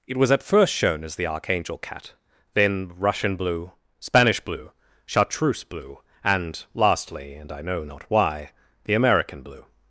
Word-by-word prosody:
It 130 - -6
was 135 0 +4
at 135 - +4
first 205 -2 +5
shown 80 0 0
as 80 +1 -8
the 90 - -2
Archangel 80 +2 -4
cat, - - -12 0.4
then 100 -3 +2
Russian 100 +1 0
blue, 90 -1 -5 0.3
Spanish - - +5
blue, - - -10 0.3
Chartreuse - - +1
blue, 70 - -13 0.2
and, 90 -5 0
lastly, 70 0 0
and 75 0 -15
I 75 - -10
know 90 0 -4
not 70 -1 -15
why, 75 -1 +1 0.3
the 105 - 0
American 120 0 +3
blue. - - -17
90 Hz, 160 wpm, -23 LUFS, 80-100 Hz, 0.4 s, first